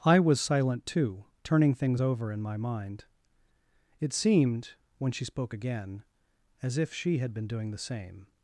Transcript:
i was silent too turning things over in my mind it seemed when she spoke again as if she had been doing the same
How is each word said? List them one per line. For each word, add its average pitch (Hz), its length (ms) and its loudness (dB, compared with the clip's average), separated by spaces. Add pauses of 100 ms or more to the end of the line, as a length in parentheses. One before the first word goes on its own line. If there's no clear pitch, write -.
i 170 160 8
was 160 220 4
silent 131 440 0
too 104 400 -2 (180)
turning 151 320 4
things 127 260 0
over 120 320 -2
in 104 100 -6
my 107 140 -4
mind 107 500 -8 (920)
it 147 140 -4
seemed 131 580 2 (280)
when 131 120 -2
she 123 140 -8
spoke 120 300 -8
again 104 500 -8 (580)
as 127 160 -4
if 156 160 -2
she 175 260 -2
had 123 140 -4
been 110 140 -8
doing 113 240 -6
the 104 80 -10
same 95 480 -12 (160)